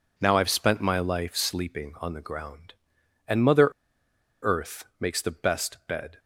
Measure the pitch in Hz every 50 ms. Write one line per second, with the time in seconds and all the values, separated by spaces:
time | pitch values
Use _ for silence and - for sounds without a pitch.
0 | _ _ _ _ 101 98 98 95 92 90 - - - 110 104 - 101 98 92 92
1 | 90 90 90 87 87 87 - - - - - 90 90 87 _ 85 73 73 73 -
2 | - 87 82 78 73 - 76 76 78 73 71 73 82 - - _ _ _ _ _
3 | _ _ _ _ _ - 110 110 117 139 151 147 143 143 - _ _ _ _ _
4 | _ _ _ _ _ _ _ _ - 107 92 80 73 - - - - _ _ _
5 | 90 90 - - - 90 80 _ - 90 85 82 - - - _ _ - 85 78
6 | - 78 - - _